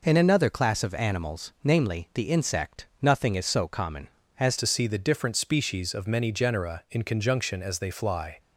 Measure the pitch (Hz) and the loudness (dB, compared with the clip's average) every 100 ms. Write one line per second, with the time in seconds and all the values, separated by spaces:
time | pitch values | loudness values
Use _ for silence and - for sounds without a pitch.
0 | 165 160 175 196 127 - 117 107 101 98 | 6 6 6 6 4 2 0 2 -4 -2
1 | 110 92 80 78 - _ 139 165 117 85 | -2 0 -4 -8 -12 _ 2 4 2 -2
2 | 82 - 110 165 - 87 73 - - _ | -6 -6 0 0 0 -2 -4 -10 -20 _
3 | 143 135 123 95 - - 85 - 85 73 | 2 2 2 0 0 -2 -2 -4 -6 -6
4 | - _ _ - 131 - 113 - 117 104 | -14 _ _ -2 0 0 -2 0 -2 0
5 | 95 147 123 104 - 151 - 95 90 104 | 0 0 0 -4 0 0 0 -4 -4 -6
6 | 101 117 117 101 123 110 85 82 _ 117 | -2 0 -2 0 0 0 -4 -8 _ -6
7 | 110 110 110 131 - 95 95 90 98 - | -2 0 2 0 -2 -6 -6 -4 -6 -2
8 | 107 87 80 - _ | -2 -2 -6 -12 _